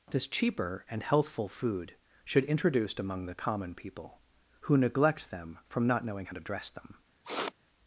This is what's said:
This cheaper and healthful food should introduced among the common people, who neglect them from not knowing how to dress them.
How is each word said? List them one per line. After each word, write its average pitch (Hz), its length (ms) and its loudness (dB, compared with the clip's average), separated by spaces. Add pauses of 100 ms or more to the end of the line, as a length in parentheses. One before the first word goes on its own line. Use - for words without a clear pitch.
This 135 160 0
cheaper 95 640 -2
and 110 140 -4
healthful 147 440 2
food 95 460 -2 (320)
should 135 200 6
introduced 147 540 2
among 95 280 -4
the 90 80 -8
common 98 400 -2
people, - 440 -14 (420)
who 151 140 4
neglect 135 540 2
them 85 380 -10
from 120 180 0
not 120 180 2
knowing 101 220 -6
how - 80 -12
to 90 100 -10
dress 95 280 -6
them. - 300 -16 (880)